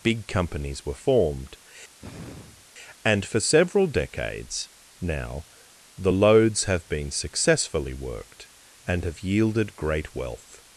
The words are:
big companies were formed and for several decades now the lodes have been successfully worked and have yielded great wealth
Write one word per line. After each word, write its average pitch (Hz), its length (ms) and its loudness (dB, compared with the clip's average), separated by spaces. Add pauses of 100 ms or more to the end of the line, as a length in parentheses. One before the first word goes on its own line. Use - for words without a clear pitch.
big 113 240 0
companies 73 580 -4
were 71 100 -4
formed 78 640 0 (1500)
and 104 200 2
for - 140 -2
several 180 480 4
decades 58 800 -6 (300)
now 71 460 -6 (520)
the 95 160 2
lodes 107 520 6
have 92 260 -2
been 73 220 -4
successfully - 800 -2
worked 64 560 -12 (380)
and 87 180 -2
have 85 200 -8
yielded 107 520 0
great 78 380 -4
wealth - 480 -10 (160)